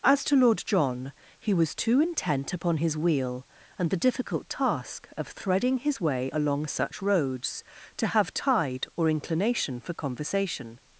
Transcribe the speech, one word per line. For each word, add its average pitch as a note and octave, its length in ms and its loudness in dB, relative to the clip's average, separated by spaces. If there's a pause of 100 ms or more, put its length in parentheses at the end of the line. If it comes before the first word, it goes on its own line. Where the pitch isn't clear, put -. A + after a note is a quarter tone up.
As C#4 200 4
to - 120 2
Lord B3 300 6
John, C3+ 480 0 (260)
he G#3 140 0
was E3+ 220 2
too A#3+ 260 2
intent F#3 540 0
upon E3+ 240 0
his D#3 200 0
wheel C3+ 520 0 (280)
and F3+ 140 0
the F#3+ 60 2
difficult A#3+ 520 0
task E3+ 680 -2
of D3+ 100 -4
threading A3+ 520 0
his D4 220 -2
way C3+ 320 0
along D3 340 0
such - 340 -4
roads D3 640 -2 (320)
to G#3+ 120 0
have G3 260 2
tide D#3 520 0 (100)
or D#3+ 120 2
inclination D#3+ 720 0
for E3 140 -8
conversation. C3+ 840 -4 (200)